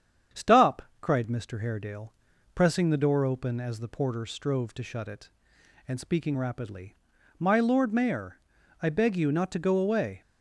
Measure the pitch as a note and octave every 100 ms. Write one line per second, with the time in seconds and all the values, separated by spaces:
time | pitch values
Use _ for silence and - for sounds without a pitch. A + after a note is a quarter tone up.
0 | _ _ _ - - A#3+ F#3+ - - _
1 | - C#3 A2+ A#2+ - A2 A#2 A2 G#2 G#2
2 | A2 _ _ _ _ - F3 - E3+ D3
3 | D3 C#3+ C3+ B2+ B2+ A#2+ B2 A2 A2+ -
4 | C3+ A#2 A2+ - C#3+ C3+ A#2 - A#2 A#2+
5 | G#2+ G#2 - _ _ _ _ - - B2+
6 | - E3+ D#3 C3+ B2+ A#2+ A2 G2 F#2+ _
7 | _ _ _ _ F3+ A3 A#3 C4 B3+ A3+
8 | B3 C3 F#2 - _ _ _ _ E3 D#3
9 | A3+ F3+ D3+ D#3 F3+ F3+ F#3+ F#3+ F#3+ A3
10 | A#2+ F#2 _ _